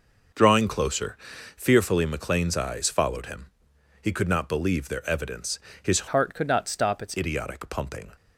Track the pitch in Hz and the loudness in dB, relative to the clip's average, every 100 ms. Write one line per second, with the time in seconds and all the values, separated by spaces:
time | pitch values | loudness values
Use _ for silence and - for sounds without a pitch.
0 | _ _ _ - 110 110 107 - 69 - | _ _ _ 6 6 8 4 0 -2 -2
1 | 55 - - - - - - 123 98 90 | -8 -12 -18 -18 -18 -4 6 6 6 2
2 | 80 73 - 87 85 85 65 64 - - | 2 -2 -2 0 0 -2 -4 -4 -2 0
3 | 71 62 - - - _ _ _ _ _ | 0 -2 -10 -14 -16 _ _ _ _ _
4 | 110 98 90 85 - 78 90 87 69 67 | -4 -2 0 0 0 -2 0 -2 -2 -8
5 | - 80 - 60 - - - - - 92 | -4 -4 -4 -8 -8 -10 -12 -8 0 0
6 | - 135 135 - 151 123 - - 107 104 | 0 0 0 -4 0 0 -2 -2 -2 -2
7 | - - 82 73 - 64 - - 67 64 | -6 -4 -2 -4 -6 -10 -8 -8 -6 -10
8 | - - _ | -14 -20 _